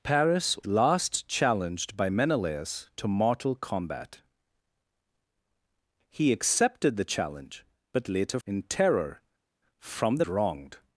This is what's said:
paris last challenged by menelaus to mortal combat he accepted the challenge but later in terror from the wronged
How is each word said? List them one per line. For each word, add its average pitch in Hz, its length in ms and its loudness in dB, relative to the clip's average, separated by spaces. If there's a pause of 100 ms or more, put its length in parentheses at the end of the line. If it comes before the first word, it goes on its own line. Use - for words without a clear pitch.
paris 156 640 2
last 123 600 2
challenged 92 680 0
by 98 140 0
menelaus 95 880 -2
to - 100 -8
mortal 113 500 0
combat 85 640 -8 (1900)
he 147 240 2
accepted 147 640 2
the 101 80 -2
challenge 73 640 -6 (260)
but - 160 -2
later 98 380 0
in 98 160 -2
terror 110 580 0 (580)
from - 380 -2
the 165 100 2
wronged 85 520 -4 (180)